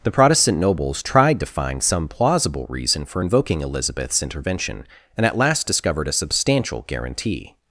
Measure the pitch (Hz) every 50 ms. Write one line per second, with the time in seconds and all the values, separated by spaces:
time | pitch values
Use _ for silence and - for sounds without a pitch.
0 | - 113 - - 131 143 160 - - 127 98 76 90 98 95 73 71 67 69 -
1 | - - - 135 135 156 151 - 71 - - - 69 65 65 67 - - 101 87
2 | 80 76 - - 117 139 175 170 - 85 71 69 64 - 64 64 62 - - 78
3 | 73 - - 92 90 87 110 131 143 - 87 78 71 69 69 67 65 - - 67
4 | 65 65 - - - 65 - 73 69 92 92 - - - 53 50 - - - -
5 | _ _ _ - 110 110 - 113 127 147 160 - - - - - - 90 78 76
6 | 73 71 71 - - 76 - - - - 139 139 - - 73 58 - - 67 60
7 | 60 64 62 - - 113 92 58 50 - _ _ _ _